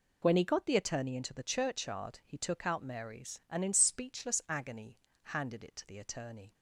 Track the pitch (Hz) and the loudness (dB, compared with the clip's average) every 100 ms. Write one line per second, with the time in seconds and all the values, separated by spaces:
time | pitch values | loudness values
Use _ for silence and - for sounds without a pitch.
0 | _ _ 170 180 180 294 - 233 - 147 | _ _ 6 6 4 2 4 2 2 -2
1 | 131 127 127 135 - - 262 - - 95 | -2 -4 -6 -8 -4 -2 0 -2 -6 -6
2 | 101 - _ 143 - 175 180 165 131 120 | -8 -12 _ -8 -4 -2 -2 -2 -4 -8
3 | 113 113 131 - _ 165 190 196 - - | -8 -10 -12 -14 _ -2 6 8 8 4
4 | 254 - 247 233 - 151 131 113 110 - | -8 -8 0 0 2 -4 -4 -10 -12 -18
5 | _ _ - 156 135 110 - - - 101 | _ _ -6 -4 -4 -6 -12 -14 -12 -12
6 | 101 - 117 113 98 _ | -8 -8 -10 -12 -16 _